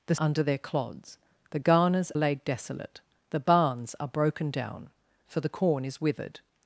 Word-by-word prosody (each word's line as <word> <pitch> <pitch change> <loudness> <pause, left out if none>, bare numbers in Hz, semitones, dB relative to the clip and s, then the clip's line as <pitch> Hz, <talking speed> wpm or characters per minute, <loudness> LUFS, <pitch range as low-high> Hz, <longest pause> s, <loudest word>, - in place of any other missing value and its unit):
The 170 - +3
under 155 0 +2
their 145 -2 +1
clods, - - -6 0.3
the 150 - -2
garners 175 +3 +5
laid 145 -2 +1
desolate, 135 -7 -7 0.3
the 155 - -2
barns 135 -7 +3
are 145 - -4
broken 150 +2 0
down; - - -7 0.4
for 160 - -3
the 155 - -3
corn 155 -8 +1
is 135 +2 -8
withered. 150 -2 -3
150 Hz, 160 wpm, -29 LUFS, 140-165 Hz, 0.4 s, garners